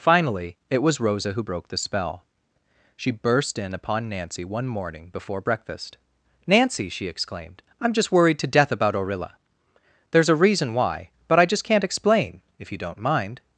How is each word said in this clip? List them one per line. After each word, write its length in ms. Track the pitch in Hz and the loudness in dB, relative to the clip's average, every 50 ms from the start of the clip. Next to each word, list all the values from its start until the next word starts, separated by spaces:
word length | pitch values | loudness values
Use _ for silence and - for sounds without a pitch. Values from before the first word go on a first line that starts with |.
Finally, 560 | - 160 165 180 165 135 104 90 87 87 - _ _ _ | 6 6 4 4 4 0 -2 -4 -6 -10 -12 _ _ _
it 100 | 139 127 | 0 2
was 180 | 135 160 147 - | 2 2 0 2
Rosa 340 | 117 104 104 101 - 101 95 | 0 0 0 0 -2 -4 -4
who 100 | 120 | -4
broke 260 | 110 98 90 85 - | -4 -4 -6 -8 -8
the 100 | _ - | _ -8
spell. 460 | 90 - - - 101 90 82 82 87 _ _ _ _ _ _ _ _ _ _ _ _ _ _ _ | -8 -6 -4 -4 -4 -4 -4 -8 -10 _ _ _ _ _ _ _ _ _ _ _ _ _ _ _
She 160 | _ - 127 | _ -6 -6
burst 480 | 113 110 - 117 120 135 143 - - 117 | -4 -2 0 0 2 2 0 -2 -6 -6
in 140 | 101 92 95 | -6 -6 -8
upon 340 | 90 - - 107 110 117 | -8 -6 -4 -4 -4 -4
Nancy 380 | 113 104 92 87 82 - - 90 | -6 -6 -8 -8 -8 -10 -10 -8
one 200 | 92 104 117 131 | -8 -6 -6 -6
morning 440 | 127 117 104 92 85 80 78 82 87 | -4 -4 -6 -6 -8 -10 -12 -18 -12
before 300 | - 92 - - 101 95 | -12 -12 -8 -6 -8 -4
breakfast. 560 | - - 113 - _ - 82 - - - - _ _ _ _ _ _ _ _ _ _ | 0 0 -2 -2 _ -12 -12 -12 -12 -18 -18 _ _ _ _ _ _ _ _ _ _
"Nancy!" 400 | 170 190 226 262 247 - - 104 | 4 4 4 4 2 -2 -6 -6
she 220 | 87 - - 101 90 | -8 -6 -8 -8 -8
exclaimed, 520 | 80 - - - 104 85 82 82 90 - _ _ _ _ | -6 -8 -10 -8 -8 -12 -12 -14 -20 -20 _ _ _ _
"I'm 100 | 247 240 | -4 0
just 180 | 220 226 214 - | 0 0 0 4
worried 300 | 185 180 170 165 156 - | 4 6 6 6 4 0
to 80 | - | -4
death 240 | 135 - 147 143 - | 2 4 4 4 4
about 240 | 123 101 110 104 98 | 0 0 0 0 0
Orilla. 360 | 98 98 95 98 92 85 82 _ _ _ _ _ _ _ _ _ _ _ _ _ _ _ _ | 0 -2 -2 -4 -6 -6 -10 _ _ _ _ _ _ _ _ _ _ _ _ _ _ _ _
There's 180 | - 165 160 165 | 2 4 4 6
a 80 | 160 | 4
reason 360 | 151 175 208 208 165 147 120 110 | 6 6 4 4 2 -2 -2 0
why, 360 | 123 117 98 80 78 90 _ _ _ _ | 0 0 -2 -2 -6 -12 _ _ _ _
but 100 | _ 170 | _ 6
I 80 | 170 180 | 6 6
just 200 | 175 214 196 - | 4 2 -4 0
can't 180 | - 220 208 196 | 2 2 2 2
explain, 560 | 185 - - - 202 220 214 131 85 - 95 _ _ _ | 0 -6 -2 2 2 2 2 0 -4 -10 -18 _ _ _
if 140 | _ 101 - | _ -12 -12
you 60 | 104 | -10
don't 200 | 85 90 85 85 | -8 -8 -10 -10
mind. 440 | 98 104 131 156 135 101 95 123 - _ _ _ | -6 -4 -2 -2 -2 -2 -6 -10 -16 _ _ _